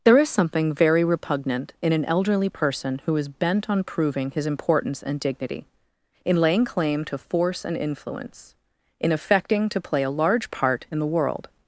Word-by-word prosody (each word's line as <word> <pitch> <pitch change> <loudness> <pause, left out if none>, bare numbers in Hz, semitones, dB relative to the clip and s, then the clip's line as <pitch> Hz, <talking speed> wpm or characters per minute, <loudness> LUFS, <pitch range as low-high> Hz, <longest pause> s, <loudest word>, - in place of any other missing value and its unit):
There 230 +2 +10
is 300 +2 +5
something 160 - +1
very 160 +2 +5
repugnant 140 -6 -2
in 165 -1 +2
an 155 -2 +1
elderly 195 +3 +2
person 135 -5 -2
who 160 - +1
is 145 -1 -2
bent 175 +9 -1
on 200 -2 +1
proving 140 -6 -2
his 150 +1 -3
importance 145 -1 0
and 145 +1 -4
dignity, 135 -2 -5 0.6
in 180 -1 +3
laying 165 +8 +4
claim 155 -8 -1
to 140 -2 -6
force 175 +5 -1
and 170 - -4
influence, 140 - -8 0.4
in 165 - +1
affecting 205 +6 +2
to 200 - -2
play 150 -6 -1
a 135 - 0
large 165 - +1
part 130 -2 -1
in 155 -2 -3
the 150 - 0
world. 155 -2 -1
160 Hz, 180 wpm, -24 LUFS, 140-180 Hz, 0.6 s, There